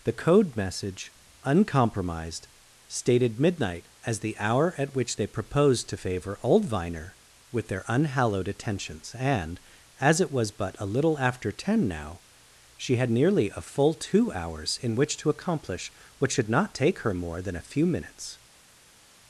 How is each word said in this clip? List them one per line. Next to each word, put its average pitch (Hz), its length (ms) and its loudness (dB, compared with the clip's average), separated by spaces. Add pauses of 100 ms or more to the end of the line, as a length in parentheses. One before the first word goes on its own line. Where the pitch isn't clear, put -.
The 123 80 0
code 170 440 4
message 95 580 -6 (300)
uncompromised 104 1040 2 (400)
stated 123 520 0
midnight 135 460 0 (180)
as 113 180 -4
the 107 180 -4
hour 127 400 2
at 139 160 -4
which 123 220 -2
they 104 100 0
proposed 131 640 2
to 104 80 -6
favor 95 480 -4
old 185 220 4
Viner 85 520 -6 (340)
with 117 160 -2
their 95 200 -4
unhallowed 120 600 2
attentions, 98 680 -8
and 104 420 -2 (400)
as 160 220 4
it 160 100 0
was 117 200 0
but 95 260 -6
a 107 80 -6
little 143 320 2
after 127 340 -2
ten 202 360 0
now, 80 320 -8 (560)
she 123 220 0
had 123 140 0
nearly 131 460 2
a 95 60 -8
full 143 320 2
two 202 400 0
hours 82 500 -6
in 117 140 -2
which 139 220 0
to 151 100 0
accomplish 143 640 -4 (260)
what 135 140 0
should 110 160 0
not 147 260 2
take 156 260 2
her 104 140 0
more 87 260 -4
than 92 140 -6
a 80 60 -6
few 151 260 0
minutes. - 540 -6 (880)